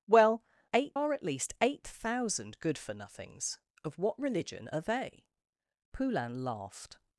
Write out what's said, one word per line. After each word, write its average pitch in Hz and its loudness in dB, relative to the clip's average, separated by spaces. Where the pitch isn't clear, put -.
"Well, 220 8
eight 277 0
are 294 0
at - -4
least 135 -4
eight 269 2
thousand 226 -4
good 156 0
for - -10
nothings; - -10
of 151 -8
what 190 -2
religion 240 -4
are 156 -2
they?" 233 -4
Poulain 127 -2
laughed. 107 -8